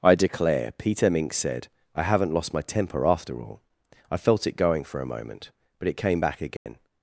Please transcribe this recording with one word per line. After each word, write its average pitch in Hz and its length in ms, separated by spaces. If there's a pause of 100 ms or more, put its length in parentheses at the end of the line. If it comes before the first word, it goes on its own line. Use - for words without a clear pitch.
"I 92 120
declare," 82 560
Peter 107 380
Mink 80 240
said, 62 340 (280)
"I 80 80
haven't 92 300
lost 82 200
my 78 80
temper, 80 440
after 76 360
all. 53 200 (480)
I 76 80
felt - 300
it - 80
going 82 280
for 69 160
a 65 60
moment. 57 460 (280)
But 87 80
it 80 100
came 90 240
back 82 220
again." 60 360 (260)